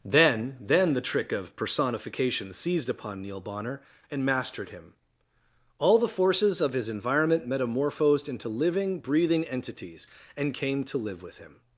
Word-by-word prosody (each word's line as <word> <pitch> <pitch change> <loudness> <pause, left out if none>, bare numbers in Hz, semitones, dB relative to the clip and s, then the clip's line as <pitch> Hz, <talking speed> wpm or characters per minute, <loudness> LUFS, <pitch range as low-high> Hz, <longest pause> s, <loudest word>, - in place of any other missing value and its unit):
Then 135 -4 +4
then 180 +3 +3
the 125 - -1
trick - - -1
of - - -5
personification 105 -7 +1
seized 170 - +1
upon 105 -5 -6
Neil 95 0 -10
Bonner 105 +8 -8 0.3
and 140 -3 -3
mastered 130 -1 -1
him. - - -17 0.8
All 220 - +6
the 235 0 +1
forces 190 0 +3
of 135 - +1
his 125 -4 -2
environment 140 +8 +1
metamorphosed 140 +3 +1
into 120 -3 -6
living, 175 - -1
breathing 165 +2 +1
entities 105 - -7 0.3
and 145 -1 -2
came 135 +1 -2
to - - -3
live 100 -7 -7
with - - -15
him. - - -20
135 Hz, 155 wpm, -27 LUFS, 120-165 Hz, 0.8 s, All